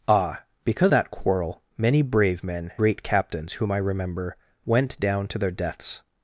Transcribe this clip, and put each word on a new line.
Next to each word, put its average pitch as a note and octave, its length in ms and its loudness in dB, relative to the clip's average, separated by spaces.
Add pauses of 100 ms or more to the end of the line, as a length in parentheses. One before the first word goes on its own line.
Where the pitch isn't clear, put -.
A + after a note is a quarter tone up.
Ah, F#2 360 2 (220)
because F3 280 4
that C3 200 2
quarrel F2+ 520 -2 (160)
many C3 240 4
brave G#2+ 400 2
men F2 340 -6
great G#2+ 260 0
captains E2 520 -2
whom G#2 160 -2
I G2+ 80 0
remember F#2 580 -4 (280)
went B2 360 0
down G2 280 0
to A2 100 -6
their G2 120 0
deaths!' - 520 -8 (200)